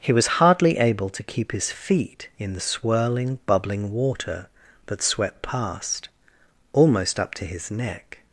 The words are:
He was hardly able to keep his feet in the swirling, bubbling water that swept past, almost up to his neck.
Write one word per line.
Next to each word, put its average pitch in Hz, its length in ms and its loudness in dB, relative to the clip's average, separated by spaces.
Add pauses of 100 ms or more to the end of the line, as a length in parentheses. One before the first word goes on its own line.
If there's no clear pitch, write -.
He - 80 0
was - 300 4
hardly 175 380 6
able 104 320 2
to - 120 -12
keep - 280 -6
his - 200 -4
feet - 560 -2 (120)
in 98 140 -4
the 92 140 -6
swirling, 120 800 -2
bubbling 101 460 0
water 110 560 -4 (380)
that - 180 -6
swept - 380 -2
past, - 680 -6 (640)
almost 127 480 4
up 95 140 -4
to - 120 -8
his 85 240 -10
neck. 104 500 -8 (140)